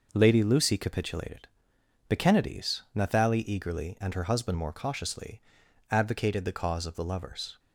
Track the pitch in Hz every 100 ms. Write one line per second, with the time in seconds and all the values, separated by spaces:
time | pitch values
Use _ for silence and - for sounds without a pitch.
0 | _ 104 110 113 104 135 - 101 - -
1 | - 85 - - - _ _ _ _ _
2 | _ 107 170 202 69 - - - _ 110
3 | 98 110 113 113 107 101 87 80 78 101
4 | 95 92 87 120 120 85 78 - 135 139
5 | 80 - - 113 _ _ _ _ _ 110
6 | 107 117 107 101 92 - 87 85 85 -
7 | 85 92 - - - - _